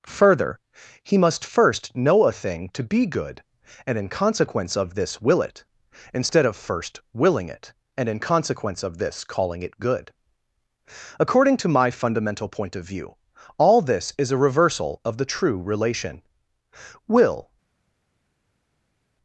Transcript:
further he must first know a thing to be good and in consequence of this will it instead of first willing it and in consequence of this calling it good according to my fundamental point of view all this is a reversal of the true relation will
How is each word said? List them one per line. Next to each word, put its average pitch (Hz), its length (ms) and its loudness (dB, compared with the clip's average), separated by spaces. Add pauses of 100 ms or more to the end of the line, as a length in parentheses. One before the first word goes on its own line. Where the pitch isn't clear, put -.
further 151 520 4 (440)
he - 120 0
must 170 300 2
first - 500 2
know 156 280 4
a 131 80 4
thing 92 380 -6
to - 120 -8
be 214 240 0
good 85 380 -6 (420)
and 117 140 -2
in 98 100 -8
consequence 160 680 -2
of 92 200 -2
this 95 260 -4
will 135 220 2
it - 200 -10 (480)
instead 135 320 0
of 113 120 0
first - 460 -8 (120)
willing 117 360 0
it - 240 -18 (220)
and 123 140 -2
in 107 100 -4
consequence 123 640 -4
of 87 160 -8
this 85 260 -6
calling 87 380 -4
it - 180 -10
good 120 320 -4 (1080)
according 262 380 4
to 165 180 0
my 127 160 4
fundamental 110 580 -2
point 98 260 -6
of 92 80 -6
view 85 320 -10 (440)
all 202 200 6
this 123 380 0
is 131 140 -2
a 135 60 2
reversal 131 680 2
of 113 140 -4
the 135 60 0
true 123 360 -2
relation 104 640 -2 (840)
will 175 440 2 (1700)